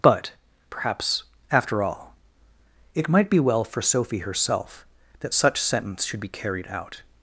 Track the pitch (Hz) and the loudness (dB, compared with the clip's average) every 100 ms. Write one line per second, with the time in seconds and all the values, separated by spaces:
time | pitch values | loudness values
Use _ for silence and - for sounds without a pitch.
0 | 143 95 - - _ _ _ - 120 101 | 6 4 -4 -18 _ _ _ -6 -4 -4
1 | - - - _ _ 135 - 107 98 - | -4 -6 -8 _ _ 0 2 -2 -2 -4
2 | - - _ _ _ _ _ _ _ - | -14 -20 _ _ _ _ _ _ _ -6
3 | 156 185 208 185 131 113 110 - - 127 | 2 4 6 4 4 2 0 -2 0 0
4 | 117 104 98 92 - 104 - - - _ | 0 -4 -4 -4 0 -2 -4 -16 -20 _
5 | _ - 131 - 139 - - 120 104 95 | _ -12 -4 2 2 2 -2 -2 -4 -8
6 | - 110 98 - 107 92 87 98 85 - | -8 -6 -10 -6 -6 -6 -6 -10 -10 -18
7 | - _ | -20 _